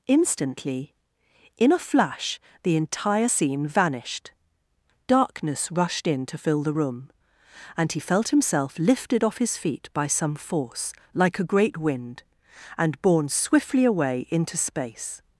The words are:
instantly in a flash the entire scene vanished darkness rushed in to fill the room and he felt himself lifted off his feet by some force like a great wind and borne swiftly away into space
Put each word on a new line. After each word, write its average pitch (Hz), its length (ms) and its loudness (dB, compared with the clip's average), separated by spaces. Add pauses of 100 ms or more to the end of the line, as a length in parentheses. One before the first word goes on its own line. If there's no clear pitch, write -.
instantly 139 840 0 (640)
in 247 140 6
a 349 80 4
flash - 600 0 (240)
the 170 120 4
entire 208 540 0
scene 143 400 0
vanished 151 640 -2 (760)
darkness 175 640 0
rushed 175 340 -2
in 135 200 0
to 147 120 -12
fill 151 240 0
the 151 120 -2
room 139 380 -4 (680)
and 160 160 0
he 147 60 -4
felt 190 280 0
himself 156 500 0
lifted 226 460 2
off 220 140 -2
his 240 180 -2
feet - 380 -6
by 147 120 0
some 151 300 -2
force - 560 -6 (220)
like - 260 2
a 175 100 -2
great 202 280 2
wind 127 460 -6 (540)
and 160 240 0
borne 160 280 4
swiftly - 560 2
away 139 440 0
into 165 280 0
space - 640 -8 (180)